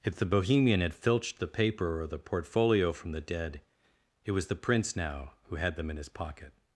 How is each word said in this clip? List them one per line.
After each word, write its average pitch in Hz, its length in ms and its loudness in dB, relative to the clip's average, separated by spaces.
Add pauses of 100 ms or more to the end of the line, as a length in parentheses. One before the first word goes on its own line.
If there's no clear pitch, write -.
If 101 120 -2
the - 100 0
Bohemian 101 560 4
had 85 120 0
filched - 460 0
the 87 80 -4
paper 90 540 0
or 80 60 -6
the 76 100 -6
portfolio 98 760 2
from 82 200 -8
the 78 100 -6
dead, 80 400 -6 (640)
it 104 60 -2
was 95 160 0
the 101 80 -2
prince 113 400 0
now 71 380 -6 (100)
who - 140 -8
had 82 180 -2
them 80 140 -6
in 76 80 -6
his 73 120 -12
pocket. 78 440 -12 (220)